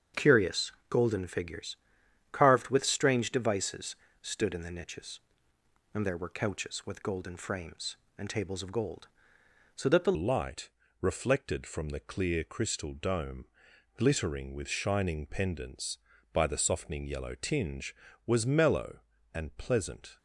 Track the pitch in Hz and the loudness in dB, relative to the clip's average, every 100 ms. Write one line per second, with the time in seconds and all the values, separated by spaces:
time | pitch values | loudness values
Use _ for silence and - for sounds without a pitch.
0 | _ - 147 120 87 - - - _ 123 | _ 2 6 8 6 -2 -6 -12 _ 2
1 | 120 104 90 - 87 - - - _ _ | 2 0 -4 -6 -6 -10 -12 -16 _ _
2 | _ _ _ - 143 127 - 131 - - | _ _ _ 8 8 8 6 2 2 2
3 | 143 127 110 131 113 101 - - - - | 4 4 0 0 0 0 -2 -6 -12 -14
4 | _ _ - - 104 87 85 87 - - | _ _ -10 -2 -2 -2 -8 -10 -10 -14
5 | - - _ _ _ _ _ _ _ 107 | -14 -18 _ _ _ _ _ _ _ -4
6 | 98 85 85 - 110 92 - - - 95 | -2 -4 -8 -4 -4 -2 -8 -8 -10 -8
7 | - 92 90 87 - 98 80 - - - | -4 -4 -8 -12 -6 -6 -6 -10 -12 -12
8 | _ - 98 113 90 95 92 113 98 - | _ -12 -6 -4 -4 -6 -4 -4 -4 -8
9 | - _ _ _ _ _ _ - 135 175 | -16 _ _ _ _ _ _ -4 4 4
10 | 185 180 98 127 67 - - _ _ _ | 4 0 0 0 -2 -8 -18 _ _ _
11 | 92 - 120 135 - 73 - - 76 71 | -2 0 2 2 2 -6 -4 -8 -6 -6
12 | - - 90 85 76 - 113 - 78 71 | -8 -2 0 0 -2 -4 -4 -2 -6 -6
13 | 95 92 67 65 - _ - - _ - | -2 -2 -4 -10 -14 _ -20 -20 _ 2
14 | 117 147 95 69 67 69 71 - 101 101 | 2 4 -2 -4 -8 -8 -6 -4 0 0
15 | 92 78 76 - 95 78 64 - - - | 0 -2 -6 -2 -2 -2 -8 -10 -10 -10
16 | _ _ _ 82 78 76 - 76 - 71 | _ _ _ 2 2 2 0 0 -2 -6
17 | 71 69 62 64 - 147 85 67 - - | -4 -6 -6 -8 -2 -2 -2 -4 -10 -14
18 | - - - 117 113 151 156 82 53 - | -20 -12 0 2 4 4 6 4 -2 -14
19 | _ _ _ 82 78 - - 120 - 57 | _ _ _ -6 -6 -10 0 0 0 -12
20 | - - | -16 -20